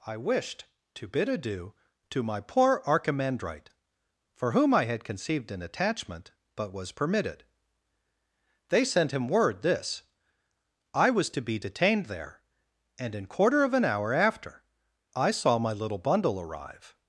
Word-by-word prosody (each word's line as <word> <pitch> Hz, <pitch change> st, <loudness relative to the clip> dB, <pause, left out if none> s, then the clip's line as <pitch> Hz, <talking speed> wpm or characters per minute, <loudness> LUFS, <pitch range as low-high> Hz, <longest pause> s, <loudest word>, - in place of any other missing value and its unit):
I 110 Hz, 0 st, -8 dB
wished 120 Hz, -, -3 dB, 0.3 s
to -, -, -11 dB
bid -, -, -1 dB
adieu 105 Hz, -, -5 dB, 0.4 s
to 130 Hz, -, -2 dB
my 105 Hz, -2 st, -4 dB
poor 260 Hz, -, +4 dB
Archimandrite, 135 Hz, -, -1 dB, 0.7 s
for 125 Hz, -, -2 dB
whom 275 Hz, +2 st, +5 dB
I 235 Hz, -, +5 dB
had 115 Hz, -1 st, -4 dB
conceived 115 Hz, +3 st, -5 dB
an 95 Hz, -3 st, -8 dB
attachment, 90 Hz, -, -4 dB, 0.2 s
but 105 Hz, -3 st, -6 dB
was 95 Hz, -1 st, -9 dB
permitted; 190 Hz, -, -2 dB, 1.3 s
they -, -, +5 dB
sent 175 Hz, -, +2 dB
him 135 Hz, -3 st, -2 dB
word 220 Hz, -, +2 dB
this -, -, -1 dB, 0.9 s
I -, -, +6 dB
was 200 Hz, -10 st, +2 dB
to 140 Hz, -, -4 dB
be 115 Hz, -3 st, -4 dB
detained 180 Hz, -, +2 dB
there, 80 Hz, -7 st, -11 dB, 0.6 s
and 120 Hz, -4 st, -7 dB
in 100 Hz, -2 st, -8 dB
quarter 230 Hz, -, +4 dB
of 270 Hz, -1 st, +2 dB
an 260 Hz, -, +4 dB
hour 105 Hz, +2 st, 0 dB
after, 210 Hz, +9 st, +1 dB, 0.5 s
I 200 Hz, -, +2 dB
saw 210 Hz, -, +3 dB
my 115 Hz, -1 st, -1 dB
little 110 Hz, -1 st, -5 dB
bundle 105 Hz, -, +1 dB
arrive. 80 Hz, -5 st, -13 dB
125 Hz, 150 wpm, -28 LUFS, -, 1.3 s, I